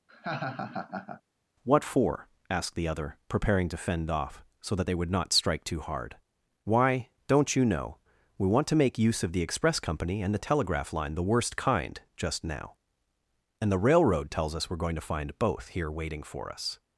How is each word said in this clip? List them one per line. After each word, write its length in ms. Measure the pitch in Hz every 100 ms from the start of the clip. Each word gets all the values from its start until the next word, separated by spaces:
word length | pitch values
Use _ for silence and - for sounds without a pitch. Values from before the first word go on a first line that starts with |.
| _ - 180 151 135 123 123 - - 95 - - _ _ _ _
"What 200 | 120 147
for?" 440 | - 139 98 - - _ _
asked 280 | 90 - -
the 100 | 82
other, 320 | 80 76 - _
preparing 400 | 104 - 98 90
to 60 | 90
fend 340 | - 85 80
off, 340 | 78 69 - - _
so 140 | - 92
that 120 | 90
they 80 |
would 160 | 87 87
not 220 | 95 80
strike 320 | - - 78
too 160 | - 80
hard. 380 | 78 71 57 - _ _ _ _ -
"Why, 420 | 117 131 131 120 _ -
don't 280 | 143 139 131
you 80 |
know, 340 | 123 80 58 - _ _ _ -
we 80 | 95
want 220 | 117 151
to 80 | 156
make 220 | 131 -
use 260 | 110 110
of 80 | 95
the 100 | 90
express 380 | 82 - 240 240
company 420 | - 80 85 101
and 120 | 92
the 120 | 104 -
telegraph 460 | 147 92 73 71
line 220 | 80 73
the 80 | 78
worst 340 | 90 120 - -
kind 440 | - 113 60 - _
just 300 | - 85 -
now; 320 | 82 76 - _ _ _ _ _ _ _ _ _
and 100 | 107
the 60 | 92
railroad 540 | 113 170 143 80 71
tells 240 | - 78 78
us 120 | -
we're 100 | 85
going 180 | 85 80
to 60 |
find 360 | - 80 73 -
both 300 | 110 - -
here 240 | 92 78
waiting 320 | 78 80 76
for 280 | 69 69 50
us." 280 | - - - _